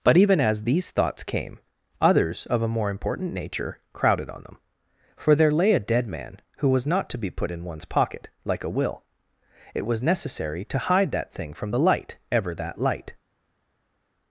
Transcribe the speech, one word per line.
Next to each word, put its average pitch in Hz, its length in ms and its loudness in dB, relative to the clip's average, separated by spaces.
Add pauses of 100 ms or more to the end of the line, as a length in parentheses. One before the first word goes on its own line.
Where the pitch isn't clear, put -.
But 143 140 6
even 190 240 6
as 110 220 2
these 139 280 0
thoughts - 320 0
came, 57 360 -6 (400)
others 147 480 2
of 117 140 0
a 113 120 0
more 107 160 -2
important 101 440 -4
nature - 460 -6 (140)
crowded 87 360 0
on 50 140 -12
them. - 140 -18 (580)
For 151 200 4
there 151 160 4
lay 180 220 4
a 147 60 2
dead 117 280 0
man, 69 320 -10 (180)
who 139 120 2
was 131 180 2
not 170 240 -2
to 127 60 -6
be 104 120 -2
put 90 220 -4
in 85 120 -6
one's 80 220 -8
pocket, - 440 -2 (140)
like 95 200 -2
a 82 60 -2
will. 113 340 -2 (720)
It 98 120 -2
was 113 160 -2
necessary 95 640 -2
to - 120 -4
hide 180 340 0
that - 200 -4
thing 76 220 -8
from 104 180 -6
the 113 100 -2
light 160 380 0 (140)
ever 98 240 0
that 82 240 -8
light. 113 360 -4 (1160)